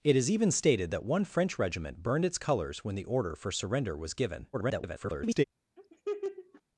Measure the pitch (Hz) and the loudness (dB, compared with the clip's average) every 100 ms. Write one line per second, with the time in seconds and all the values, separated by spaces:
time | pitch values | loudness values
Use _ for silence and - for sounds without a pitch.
0 | 147 131 127 214 220 - 165 113 87 90 | 6 4 4 4 4 4 4 4 2 -2
1 | 104 175 196 - 180 - 98 90 76 71 | 0 0 0 0 0 2 0 0 -6 -6
2 | 90 147 180 - - 120 71 - 107 98 | -2 2 0 -2 0 0 0 -6 -4 -4
3 | - 127 90 - 101 - 98 127 110 76 | -2 -2 0 -4 -6 -6 -2 -2 -2 -4
4 | 80 - 117 82 67 123 113 - 92 82 | -8 -2 -2 -4 -8 -4 -2 -2 -4 -6
5 | - 76 226 - - _ _ - - _ | -6 -4 -2 0 0 _ _ -20 -20 _
6 | - 403 392 392 - - _ | -6 -4 -6 -8 -20 -20 _